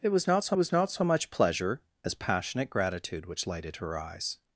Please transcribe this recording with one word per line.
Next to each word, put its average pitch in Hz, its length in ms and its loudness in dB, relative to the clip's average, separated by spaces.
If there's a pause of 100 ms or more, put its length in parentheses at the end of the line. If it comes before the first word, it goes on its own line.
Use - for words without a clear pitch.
It 214 80 2
was 196 160 4
not 190 200 4
so - 120 0
was 180 160 2
not 180 220 4
so - 120 0
much 165 260 2
pleasure 92 520 2 (240)
as 90 100 -2
passionate 110 540 -2
gratitude 90 560 -2
which 87 220 -6
lighted 82 300 -6
her 80 200 -6
eyes. 80 420 -8 (160)